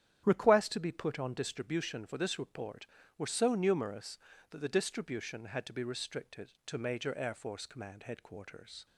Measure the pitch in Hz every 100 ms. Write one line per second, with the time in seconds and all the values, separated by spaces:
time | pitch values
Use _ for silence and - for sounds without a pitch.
0 | _ _ - 185 233 214 - 202 165 -
1 | 160 - 131 123 135 - 113 160 - 117
2 | 104 135 185 - 139 - 110 - - -
3 | - - 147 - 233 226 185 180 107 104
4 | - - - - _ - 143 185 - -
5 | - 117 - 117 113 131 - 120 120 127
6 | - 135 - - 98 _ - 131 120 120
7 | 139 - 127 110 117 101 - 127 98 101
8 | - 117 - 101 95 - - - -